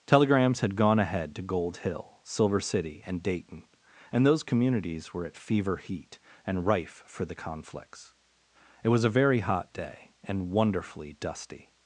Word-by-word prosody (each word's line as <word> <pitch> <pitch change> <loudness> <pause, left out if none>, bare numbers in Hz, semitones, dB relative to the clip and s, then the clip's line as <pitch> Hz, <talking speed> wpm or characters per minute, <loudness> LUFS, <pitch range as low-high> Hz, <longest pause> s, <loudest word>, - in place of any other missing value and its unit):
Telegrams 135 -3 +6
had 100 - -1
gone 110 0 +5
ahead 80 -7 -2
to - - -8
Gold 90 -2 -3
Hill, - - -7
Silver 100 -2 +2
City 80 -5 -3
and 90 -2 -6
Dayton, 90 -4 -5 0.5
and 120 +3 +4
those 150 +2 +5
communities 115 - 0
were 90 -1 -5
at 80 - -12
fever 100 -5 -1
heat - - -11 0.3
and 95 -2 -3
rife 100 -6 0
for - - -7
the - - -8
conflicts. 80 -2 -13 0.7
It 115 - +2
was 120 0 +5
a 120 - +5
very 130 +2 +5
hot 100 - -2
day, - - -11
and 95 -2 -5
wonderfully 90 -8 -1
dusty. - - -10
100 Hz, 160 wpm, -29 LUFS, 90-120 Hz, 0.7 s, Telegrams